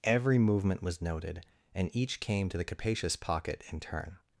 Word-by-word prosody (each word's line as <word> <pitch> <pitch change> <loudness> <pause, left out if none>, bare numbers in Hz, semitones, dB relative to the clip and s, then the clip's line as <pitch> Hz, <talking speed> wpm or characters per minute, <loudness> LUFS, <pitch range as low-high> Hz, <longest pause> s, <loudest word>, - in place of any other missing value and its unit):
Every 125 +3 +6
movement 100 -4 +4
was 90 -2 -3
noted, 85 +1 -5 0.3
and 95 +3 -1
each 125 +2 0
came 100 -3 0
to 90 - -4
the 90 - -1
capacious 110 +5 -1
pocket - - -3
in - - -7
turn. - - -7
100 Hz, 175 wpm, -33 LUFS, 90-110 Hz, 0.3 s, Every